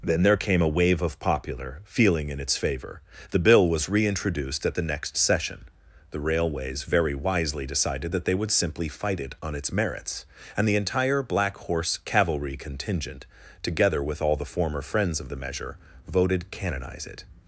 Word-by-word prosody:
Then 85 +1 +2
there 105 +1 +7
came 95 -3 +2
a 80 -1 +1
wave 90 0 +4
of 80 -6 -3
popular 65 +5 -3
feeling 95 -9 +3
in 70 0 -7
its 70 -2 +1
favor, 65 - -4 0.3
the - - +2
bill 100 -2 +8
was 80 -2 +1
reintroduced 90 -9 0
at - - +1
the - - -1
next 75 -4 -4
session, - - +2 0.4
the - - -7
railways 75 -4 -2
very 80 0 +2
wisely 75 -2 -1
decided 75 +4 0
that 90 -1 -2
they - - +1
would 105 +3 -1
simply 85 -5 +2
fight 95 +4 -4
it 70 -2 -8
on 80 -2 -5
its 70 -1 -4
merits, - - -2 0.3
and 105 +2 +2
the 105 - +4
entire 130 +7 +1
black 100 -6 0
horse 85 +1 -1
cavalry 75 -10 +1
contingent, 70 +4 -6 0.4
together 100 -1 +2
with 75 +3 -4
all 75 -1 +2
the 75 - -6
former 80 -5 -2
friends 85 0 0
of 75 - -10
the 70 -2 -9
measure, 70 +3 -7 0.3
voted 95 0 +1
canonize 75 -12 -6
it. - - -14
80 Hz, 180 wpm, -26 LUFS, 75-95 Hz, 0.4 s, bill